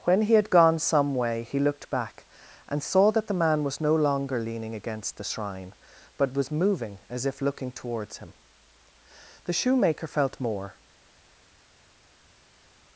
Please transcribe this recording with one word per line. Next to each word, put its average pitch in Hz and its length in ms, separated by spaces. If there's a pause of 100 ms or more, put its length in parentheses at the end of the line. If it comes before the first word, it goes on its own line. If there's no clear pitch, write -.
When 196 200
he 214 100
had 208 160
gone 165 300
some 143 340
way, 117 300
he 139 160
looked 143 320
back, 120 340 (420)
and 147 140
saw 196 300
that 214 160
the 196 80
man 160 280
was 139 160
no 156 160
longer 139 440
leaning 113 340
against 107 440
the - 60
shrine, 95 520 (420)
but 131 160
was 135 160
moving 151 580
as 120 200
if 135 120
looking 139 320
towards 117 460
him. 90 160 (1080)
The 175 100
shoemaker 214 540
felt 139 320
more 101 420 (2250)